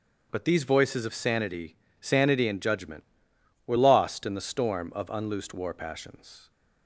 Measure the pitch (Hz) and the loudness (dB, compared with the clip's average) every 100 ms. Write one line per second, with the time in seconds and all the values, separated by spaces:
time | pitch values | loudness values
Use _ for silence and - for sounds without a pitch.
0 | _ _ _ 107 - 170 127 135 135 131 | _ _ _ -4 0 0 4 4 4 0
1 | 113 - 123 113 104 87 82 _ _ _ | -6 -4 -2 -2 -4 -6 -12 _ _ _
2 | - 135 139 135 117 98 110 104 85 76 | 0 4 4 2 0 0 -2 -2 -4 -16
3 | _ _ _ _ _ _ - 120 135 117 | _ _ _ _ _ _ -2 4 8 6
4 | 85 - 110 98 - - 117 92 85 - | 4 -6 -6 -6 -6 -2 -2 -2 -6 -8
5 | 104 110 107 104 95 92 90 82 80 80 | -6 -6 -4 -6 -8 -8 -8 -8 -10 -10
6 | - - - - - _ _ _ | -14 -20 -20 -20 -20 _ _ _